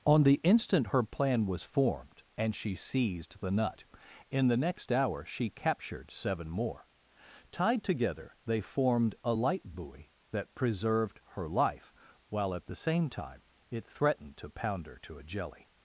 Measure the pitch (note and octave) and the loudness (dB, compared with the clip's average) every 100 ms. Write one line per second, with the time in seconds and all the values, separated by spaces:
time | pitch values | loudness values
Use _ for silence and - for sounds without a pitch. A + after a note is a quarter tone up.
0 | - D3+ C#3 C#3 E3+ A3+ - E3+ G#2+ C3+ | 6 6 8 6 6 4 4 2 4 2
1 | A2 - C#3 B2 G2+ F2+ - - C3 C#2+ | 0 0 2 2 2 -2 -2 2 2 0
2 | - - _ - A2+ G#2+ A2 F#2 - C3 | -10 -20 _ -4 -2 -2 -4 -6 -2 0
3 | A#2 F2 E2 - F#2 G2 G#2+ - - - | 0 -2 -8 -8 -2 0 0 -4 -20 -20
4 | - - - C3+ B2+ A#2+ D#3+ - - B2 | -20 -20 -6 2 4 4 0 -4 -2 0
5 | C3 D2 - - A2+ - - - - - | 0 -2 -8 -6 -6 -2 -2 -2 -6 -12
6 | D2+ - A2 F2+ D#2+ F2 A#2 - - _ | -12 -6 -4 -4 -4 -4 -4 -6 -16 _
7 | _ _ - - - - F#3 B3 - D3+ | _ _ -20 -20 -16 -2 0 0 0 0
8 | A2 D2+ - _ - A2 - - C3 A#2+ | 0 -2 -12 _ -2 -2 -2 0 2 4
9 | A2+ - B2 A2+ B2 F#3 - E2 D2 D2 | 2 0 -2 0 0 -2 -6 -10 -10 -12
10 | - _ _ G#2+ - - B2 G2 A2 A2 | -20 _ _ -6 -6 -2 -2 0 0 0
11 | A2 - _ - D#2+ F#2+ C3+ D#2 - _ | -2 -6 _ -8 -2 0 0 -2 -18 _
12 | - - _ G#2 G2 F2+ - F2 - E3+ | -20 -20 _ -4 -2 -4 -6 -6 -2 0
13 | D#3 - C#2+ C#2 _ _ _ A#2 - - | -2 -6 -10 -14 _ _ _ -10 -10 0
14 | D3 - D2+ - - - A2 F#2+ D2+ B1+ | 0 0 -8 -14 -16 -6 -4 -4 -8 -14
15 | - D2 D2 G2 E2 - - _ | -14 -14 -8 -6 -8 -10 -20 _